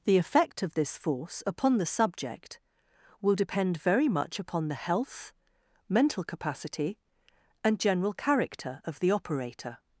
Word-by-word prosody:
The 195 -3 +6
effect 285 - +3
of 175 -4 -3
this 155 -3 0
force 155 +1 -3
upon 255 +6 +3
the 185 - 0
subject 205 +3 -1 0.6
will 200 0 +4
depend 195 -3 0
very 195 - +3
much 220 - -1
upon 170 -4 -3
the 145 -5 -5
health, 180 +10 -2 0.6
mental 220 -1 +3
capacity 155 - -5 0.7
and 220 -1 +3
general 200 0 +2
character 205 - -1
of 165 -3 -8
the 180 +1 +3
operator. 140 - -4
185 Hz, 140 wpm, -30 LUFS, 155-210 Hz, 0.7 s, The